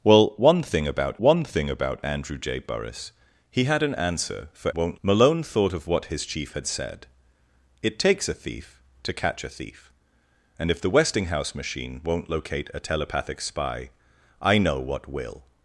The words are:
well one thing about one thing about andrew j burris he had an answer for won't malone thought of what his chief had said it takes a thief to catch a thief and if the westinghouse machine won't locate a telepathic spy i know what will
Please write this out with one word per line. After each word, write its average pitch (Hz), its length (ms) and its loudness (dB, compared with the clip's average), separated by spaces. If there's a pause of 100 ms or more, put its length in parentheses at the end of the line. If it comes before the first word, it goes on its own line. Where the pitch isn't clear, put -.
well 107 340 8
one 156 260 6
thing 78 240 0
about 69 300 -2
one 151 260 4
thing 73 240 -2
about 65 320 -4
andrew 71 340 -4
j 65 220 -6
burris 57 540 -10 (380)
he 127 140 0
had 151 180 0
an 143 120 0
answer 85 580 -4
for - 220 -4
won't 85 300 -2
malone 123 400 6
thought 98 320 0
of 80 120 -8
what 82 200 0
his 76 180 -6
chief - 300 -8
had 69 120 -8
said - 400 -8 (760)
it - 160 -2
takes 190 280 2
a - 140 -6
thief - 400 -12 (220)
to - 180 -6
catch - 240 -2
a 67 60 -8
thief - 420 -16 (680)
and 85 120 0
if 85 100 0
the 92 120 0
westinghouse 95 600 2
machine 67 480 -8
won't 82 280 -2
locate 76 420 -6
a 73 80 -10
telepathic 76 640 -4
spy 65 480 -6 (500)
i 101 160 4
know 76 240 2
what 67 260 -6
will 65 380 -8 (200)